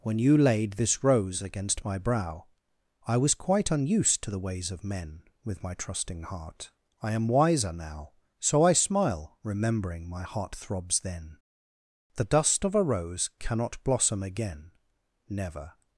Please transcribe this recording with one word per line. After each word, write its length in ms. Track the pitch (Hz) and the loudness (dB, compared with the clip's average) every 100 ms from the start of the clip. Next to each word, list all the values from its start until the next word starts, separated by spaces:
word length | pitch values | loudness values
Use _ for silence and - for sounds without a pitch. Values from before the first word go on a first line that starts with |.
When 140 | 110 110 | -2 2
you 180 | 127 | 6
laid 380 | 147 139 110 110 | 8 6 4 0
this 300 | 98 113 - | 0 0 2
rose 400 | 135 127 95 92 | 4 4 2 -6
against 420 | 98 101 98 - | -8 -6 -4 -4
my 140 | 104 98 | -2 -4
brow, 480 | 104 120 85 80 - _ _ _ _ _ | 0 -2 -2 -8 -16 _ _ _ _ _
I 120 | - 120 | 0 2
was 180 | 147 | 2
quite 340 | - - 202 - | 0 2 2 2
unused 540 | 151 139 202 - - | 0 2 2 2 0
to 80 | - | -4
the 80 | 98 | -6
ways 320 | 95 92 90 | -4 -6 -6
of 120 | 87 | -8
men, 400 | 98 95 80 78 - _ | -6 -6 -8 -14 -20 _
With 160 | 113 92 | -8 -6
my 140 | 92 | -8
trusting 480 | 90 - 92 - 85 | -8 -8 -6 -6 -8
heart; 480 | 82 90 80 - - _ _ _ | -8 -10 -12 -16 -20 _ _ _
I 80 | 110 | -4
am 160 | 110 113 | 0 4
wiser 440 | 127 165 160 98 | 6 6 4 0
now, 420 | 85 78 76 73 _ _ _ | -6 -10 -12 -14 _ _ _
So 240 | - 147 | 2 6
I 100 | 170 | 6
smile, 640 | 165 - 196 175 82 78 _ | 6 2 2 0 -2 -8 _
remembering 680 | 107 101 113 113 98 85 85 | -6 0 0 0 -2 -6 -8
my 140 | 87 | -10
heart 340 | 90 110 92 | -6 -6 -6
throbs 460 | - - 98 90 - | -10 -6 -6 -2 -4
then, 380 | 95 87 80 78 _ _ _ _ _ _ _ | -4 -8 -12 -18 _ _ _ _ _ _ _
The 80 | - | -4
dust 400 | 113 147 151 - | 2 4 4 0
of 120 | 196 | 2
a 80 | 208 | 2
rose 460 | 175 104 85 90 - _ | 2 0 -4 -6 -6 _
cannot 440 | - 113 117 - | -2 0 -2 -4
blossom 400 | - 127 - 104 | 0 2 2 0
again, 480 | 95 92 110 76 85 _ _ _ _ _ _ | -4 -6 -6 -8 -16 _ _ _ _ _ _
Never. 460 | 101 92 76 71 _ _ | -6 -6 -8 -14 _ _